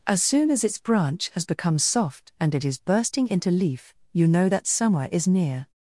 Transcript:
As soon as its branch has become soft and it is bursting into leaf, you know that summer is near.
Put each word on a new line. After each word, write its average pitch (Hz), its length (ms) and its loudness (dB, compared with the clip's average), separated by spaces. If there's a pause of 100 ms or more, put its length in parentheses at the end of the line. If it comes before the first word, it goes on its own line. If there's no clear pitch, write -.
As 196 160 2
soon 302 260 2
as 277 140 0
its 214 160 -4
branch 180 560 -2
has 170 100 -4
become 165 320 -2
soft - 640 -2
and 156 140 0
it 139 100 -2
is 135 140 -2
bursting 233 500 0
into 185 240 0
leaf, 175 420 -2 (200)
you 170 140 4
know 175 220 4
that 190 200 0
summer 190 440 0
is 175 160 -2
near. 151 400 0 (160)